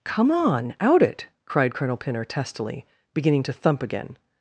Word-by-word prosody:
"Come 230 +7 +2
on, 290 - +1
out 315 - +6
it!" - - +2 0.2
cried 130 -5 +1
Colonel 125 -2 -3
Pinner 120 -3 -5
testily, 135 0 -7 0.3
beginning 150 -3 +3
to 140 - -4
thump 140 +1 0
again. 125 - -7
140 Hz, 165 wpm, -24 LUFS, 125-195 Hz, 0.3 s, out